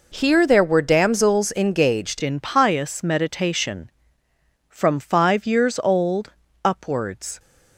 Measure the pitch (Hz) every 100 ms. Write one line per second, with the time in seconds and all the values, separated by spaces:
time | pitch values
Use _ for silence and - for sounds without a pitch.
0 | _ - 269 320 330 220 170 160 151 160
1 | 196 220 208 208 202 - 196 170 143 110
2 | 95 - 143 143 - 269 254 151 139 -
3 | 175 156 160 - 180 165 - 95 80 _
4 | _ _ _ _ _ _ _ - 170 147
5 | - 175 175 202 220 226 247 - - 185
6 | 175 185 208 _ _ _ 196 180 - 131
7 | 107 95 - - _ _ _